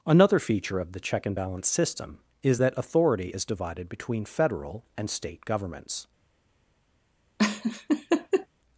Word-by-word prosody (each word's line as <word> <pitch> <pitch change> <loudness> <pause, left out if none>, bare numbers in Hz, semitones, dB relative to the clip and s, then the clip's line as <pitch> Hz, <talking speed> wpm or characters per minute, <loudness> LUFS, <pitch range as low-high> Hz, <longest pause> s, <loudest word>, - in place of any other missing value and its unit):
Another 190 +5 +9
feature 100 - -1
of 90 0 -7
the 95 - -9
check - - -2
and 100 - -2
balance 95 -1 -2
system - - 0 0.2
is 130 -2 +4
that 130 0 +3
authority 125 - +3
is 95 0 -4
divided 90 -4 -6
between 110 +2 -5
Federal 120 -5 -1
and 105 0 -4
state - - -6
governments. 95 -9 -4
105 Hz, 125 wpm, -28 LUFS, 95-130 Hz, 0.2 s, Another